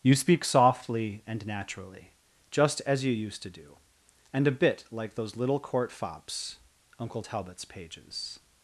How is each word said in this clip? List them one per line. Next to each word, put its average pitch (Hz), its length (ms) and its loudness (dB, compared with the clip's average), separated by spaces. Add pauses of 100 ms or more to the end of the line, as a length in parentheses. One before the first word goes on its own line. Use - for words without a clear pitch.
You 131 120 8
speak 170 280 4
softly 113 840 2
and 110 180 -6
naturally, 98 640 -10 (380)
just 147 380 2
as 135 160 0
you 135 80 2
used 110 320 -4
to 95 80 -12
do, 80 260 -20 (560)
and 139 140 4
a 143 40 4
bit 131 400 2
like 110 220 -8
those 110 240 -6
little 131 220 0
court 123 320 -2
fops, - 640 -10 (440)
Uncle 117 220 -6
Talbot's 95 460 -8
pages. - 720 -14 (240)